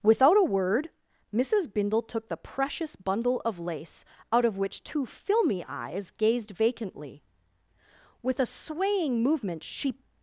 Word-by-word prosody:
Without 265 Hz, -, +8 dB
a 415 Hz, -, +7 dB
word, 215 Hz, -, +1 dB, 0.4 s
Missus 270 Hz, -, +2 dB
Bindle 210 Hz, +1 st, +1 dB
took 225 Hz, -1 st, -6 dB
the -, -, -3 dB
precious 285 Hz, +3 st, -3 dB
bundle 230 Hz, +7 st, 0 dB
of 225 Hz, -6 st, -2 dB
lace, 170 Hz, -2 st, -5 dB, 0.3 s
out 235 Hz, +1 st, +5 dB
of 220 Hz, -4 st, +1 dB
which 195 Hz, 0 st, -2 dB
two 295 Hz, -3 st, -2 dB
filmy 400 Hz, -, +1 dB
eyes 195 Hz, 0 st, -5 dB
gazed 220 Hz, 0 st, +1 dB
vacantly. 195 Hz, -, -2 dB, 1.0 s
With 255 Hz, +1 st, -1 dB
a 260 Hz, -, +4 dB
swaying 315 Hz, -, 0 dB
movement 220 Hz, -, 0 dB
she 270 Hz, -3 st, -2 dB
230 Hz, 140 wpm, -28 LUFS, 195-275 Hz, 1.0 s, Without